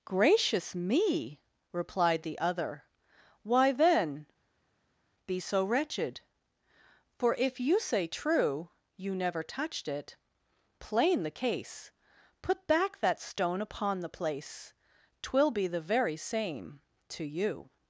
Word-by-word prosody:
"Gracious 210 - +4
me!" 250 - +1 0.3
Replied 170 -2 +1
the 160 -2 -7
other, 175 +1 -2 0.6
"why, 255 +5 +5
then, 245 - +3 1.0
be 185 -1 -2
So 190 +2 0
wretched? 255 +10 -1 1.0
for 240 -2 +3
if 255 0 0
you 310 +11 +4
say 210 - 0
true, 170 - 0 0.3
You 195 0 -4
never 180 -3 -2
touched 300 - -5
it, 145 -1 -6 0.6
plain 350 -1 +2
the 155 - -3
case; 250 +7 -4 0.5
Put 375 0 -2
back 385 +6 +3
that - - +2
stone 180 0 -2
upon 200 -2 -3
the 170 -2 -6
place, 155 -4 -6 0.5
'Twill 285 +3 +3
be 200 -4 0
the 175 -1 -3
very 210 -1 +1
same 170 -7 -5 0.3
to 160 - -7
you." 175 +9 -4
195 Hz, 120 wpm, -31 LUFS, 170-270 Hz, 1.0 s, why